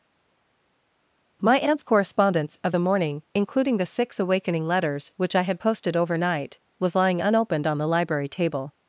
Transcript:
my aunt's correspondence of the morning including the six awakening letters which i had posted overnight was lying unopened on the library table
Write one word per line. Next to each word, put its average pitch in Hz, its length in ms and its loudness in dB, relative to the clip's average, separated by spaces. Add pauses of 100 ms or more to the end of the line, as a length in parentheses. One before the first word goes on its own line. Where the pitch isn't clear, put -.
(1400)
my 180 140 6
aunt's 277 260 0
correspondence 196 800 0
of 180 120 -2
the 175 80 0
morning 175 420 0 (100)
including 240 460 0
the 180 80 0
six - 320 -4
awakening 180 480 0
letters 160 520 -2
which 185 180 -2
i 180 60 4
had 180 180 -4
posted 180 400 -2
overnight 170 640 -2 (200)
was 180 160 -2
lying 185 240 2
unopened 196 480 0
on 151 100 0
the 151 120 -2
library 160 400 -2
table 151 460 -4 (140)